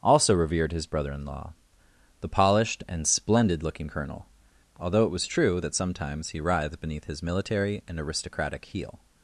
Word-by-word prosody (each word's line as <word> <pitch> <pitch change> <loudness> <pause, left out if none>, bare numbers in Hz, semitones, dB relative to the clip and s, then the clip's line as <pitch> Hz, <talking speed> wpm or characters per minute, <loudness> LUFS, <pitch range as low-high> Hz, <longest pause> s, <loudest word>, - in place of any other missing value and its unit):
Also 150 -5 +8
revered 85 -2 +1
his 80 -2 -4
brother 75 -3 -3
in 70 0 -9
law, 70 - -11 0.7
the - - -6
polished 100 +4 +4
and 80 -4 -4
splendid 105 -1 +4
looking 80 -1 -5
Colonel, 75 -2 -8 0.5
although 105 +6 +3
it - - +1
was 90 - -1
true 90 - +2
that - - -6
sometimes 85 -5 -3
he 80 - -7
writhed 85 -1 -1
beneath 75 -2 -7
his 75 -2 -8
military 100 +4 -1
and 85 -3 -7
aristocratic 75 +1 -4
heel. - - -9
85 Hz, 170 wpm, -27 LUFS, 75-95 Hz, 0.7 s, Also